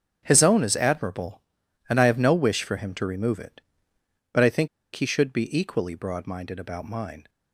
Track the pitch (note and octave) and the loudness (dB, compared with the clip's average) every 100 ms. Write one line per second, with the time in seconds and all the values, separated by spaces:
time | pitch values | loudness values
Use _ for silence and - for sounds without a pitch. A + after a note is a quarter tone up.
0 | _ _ - C#3+ D#3 A3 A2+ - B2+ D3+ | _ _ 2 6 6 4 2 0 0 0
1 | G2 F2 F2 - _ _ _ _ _ A#2+ | -4 -6 -8 -10 _ _ _ _ _ 4
2 | B2 A#2 B2+ F3 B2 F#2+ - G2 G2 F#2 | 4 4 2 4 2 -2 -6 -6 -6 -6
3 | F#2+ F#2 A2+ A2 - - _ _ _ _ | -6 -2 -4 -4 -10 -20 _ _ _ _
4 | _ _ _ - A#2+ - D#3 _ _ - | _ _ _ 2 4 2 -4 _ _ -6
5 | C3+ - C#3 A#2 A2+ D3+ F#3+ - F2+ E2 | -2 0 0 -2 -4 -4 -2 -4 -4 -8
6 | G2 F2+ F#2 F2+ F2+ F#2 F2+ F2 - A2+ | -8 -8 -8 -10 -8 -10 -8 -10 -8 -10
7 | G2+ D2+ _ _ _ | -10 -14 _ _ _